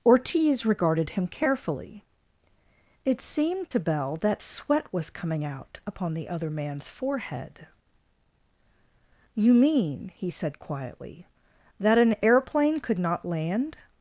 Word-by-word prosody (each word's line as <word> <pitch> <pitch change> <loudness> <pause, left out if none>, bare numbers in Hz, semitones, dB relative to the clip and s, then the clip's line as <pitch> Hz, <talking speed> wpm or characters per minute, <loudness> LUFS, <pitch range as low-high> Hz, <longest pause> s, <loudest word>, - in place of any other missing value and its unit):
Ortiz 260 +2 +5
regarded 165 -7 +2
him 185 -2 -2
carefully. 210 - -3 1.0
It 260 -2 +1
seemed 345 +4 -1
to 245 - 0
Bell 155 -3 -2
that 210 -1 0
sweat 295 +1 0
was 175 -4 -3
coming 160 -3 -4
out 135 -2 -10
upon 185 -5 -5
the 160 0 -6
other 165 -3 -4
man's 145 -1 -6
forehead. 270 0 -6 1.7
"You 235 +2 +6
mean," 240 - +3
he 185 - -5
said 155 -4 -5
quietly, 140 +4 -10 0.5
"that 215 +3 +5
an 230 -2 +6
airplane 290 +7 +4
could 225 -8 -2
not 175 -1 -1
land?" 175 - -3
200 Hz, 125 wpm, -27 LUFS, 160-260 Hz, 1.7 s, You